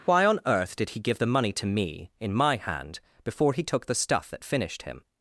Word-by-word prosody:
Why 180 +1 +6
on 210 0 +5
earth 90 0 +2
did 110 - -3
he - - -8
give 120 +2 -1
the 120 - +1
money 120 -3 +2
to 100 - -3
me 100 -4 -3
in 105 -3 -4
my 145 +5 +4
hand 120 - -7 0.2
before 150 -2 +2
he 175 - -2
took 135 -5 -2
the 125 - -2
stuff - - +1
that - - -12
finished - - -3
him?' - - -12
120 Hz, 240 wpm, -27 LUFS, 100-145 Hz, 0.2 s, Why